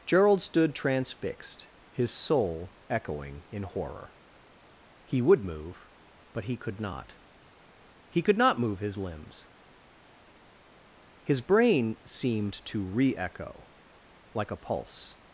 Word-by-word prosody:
Gerald 195 +2 +7
stood 160 -4 +3
transfixed, 130 -2 -3 0.2
his 120 -4 -1
soul 85 +3 +1 0.2
echoing 70 -1 -5
in 105 -3 -6
horror. 95 - -9 0.9
He 130 - 0
would 120 - +7
move, 85 0 -10 0.4
but - - -6
he 125 -2 -4
could 110 -2 -8
not. 100 -4 -8 0.9
He 170 - +1
could 210 +5 +4
not 250 - +6
move 105 -5 -1
his 105 -1 -5
limbs. 85 -6 -10 1.8
His 140 -4 +2
brain 185 - +5
seemed 105 -6 -2
to 105 -3 -3
re 125 +8 +2
echo, 90 -1 -8 0.7
like - - -3
a - - -4
pulse. - - -6
110 Hz, 115 wpm, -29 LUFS, 95-140 Hz, 1.8 s, Gerald